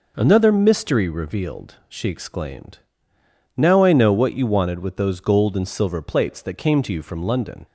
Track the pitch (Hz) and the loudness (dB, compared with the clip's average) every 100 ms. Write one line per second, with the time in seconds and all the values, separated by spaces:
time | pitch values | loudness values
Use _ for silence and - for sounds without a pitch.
0 | _ - 117 214 214 202 208 214 - 123 | _ 0 4 6 4 4 2 2 0 0
1 | 90 80 78 104 87 50 50 _ _ - | 0 -4 -6 -6 -6 -10 -16 _ _ -8
2 | 107 82 - 92 76 64 - - _ _ | -8 -8 -10 -8 -8 -10 -18 -20 _ _
3 | _ _ _ _ _ - 160 190 185 151 | _ _ _ _ _ 0 4 6 6 6
4 | 110 101 123 120 120 104 90 87 92 - | 4 4 0 -2 0 0 0 -4 -8 -4
5 | 98 92 - 101 104 95 92 - 101 82 | -4 -4 0 2 2 -2 -6 -4 -4 -4
6 | - 147 101 - - 92 156 151 127 85 | -4 -2 -2 -6 -12 -4 0 0 -2 -6
7 | - 82 90 127 82 - - | -6 -8 -4 -4 -6 -12 -18